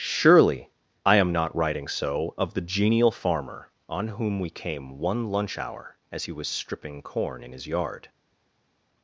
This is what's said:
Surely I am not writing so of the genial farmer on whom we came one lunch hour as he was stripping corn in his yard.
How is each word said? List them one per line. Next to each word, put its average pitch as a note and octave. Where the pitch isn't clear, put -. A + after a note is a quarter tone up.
Surely A2
I G2+
am F#2
not E2
writing D#2
so D2
of F#2
the F2
genial G#2+
farmer D#2
on F2+
whom G#2
we F2+
came C#2
one G#2
lunch G2+
hour -
as -
he -
was C#3+
stripping -
corn C#2+
in B1
his C2
yard. -